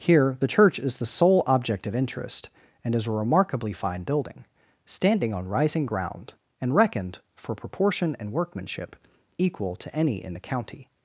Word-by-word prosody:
Here 135 -6 +5
the 135 - +2
church 200 +5 +6
is 135 -3 -2
the 120 - -2
sole 180 +9 +6
object 120 -6 +1
of 105 - -4
interest, 130 0 -3 0.3
and 120 - -1
is 115 -1 0
a - - -1
remarkably 115 - +1
fine 90 -2 -5
building, 145 +5 -3 0.4
standing 190 - +1
on 90 -1 -6
rising 150 - +1
ground, 95 -6 -6 0.3
and 130 +2 -1
reckoned, 105 - +2 0.2
for - - -7
proportion 180 -5 -1
and 105 -2 -8
workmanship, 175 +5 -5 0.4
equal 105 - -1
to - - -10
any 155 -11 0
in 90 -2 -9
the 90 - -12
county. 130 +1 -7
130 Hz, 170 wpm, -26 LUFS, 105-160 Hz, 0.4 s, church